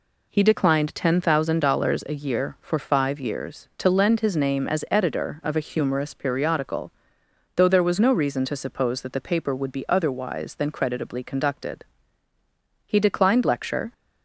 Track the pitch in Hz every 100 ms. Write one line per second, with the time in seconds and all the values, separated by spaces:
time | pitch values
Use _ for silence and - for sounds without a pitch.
0 | _ _ _ - 196 214 175 156 151 -
1 | 170 180 170 156 160 165 147 139 135 143
2 | - 147 143 120 139 - - 151 - 139
3 | 135 147 127 71 76 - - - 185 185
4 | 208 226 214 170 139 139 135 156 - 214
5 | 180 95 71 147 - 156 - - 139 135
6 | 143 - 139 127 151 160 135 73 73 _
7 | _ _ _ _ _ - 180 185 175 175
8 | 240 220 143 139 131 143 131 - 127 127
9 | 135 135 - 170 143 135 135 135 - 190
10 | 165 127 127 78 - - 147 - 127 123
11 | 127 123 127 135 147 - - - - _
12 | _ _ _ _ _ _ _ _ _ 208
13 | 202 - 190 240 156 120 - - 240 _
14 | _ _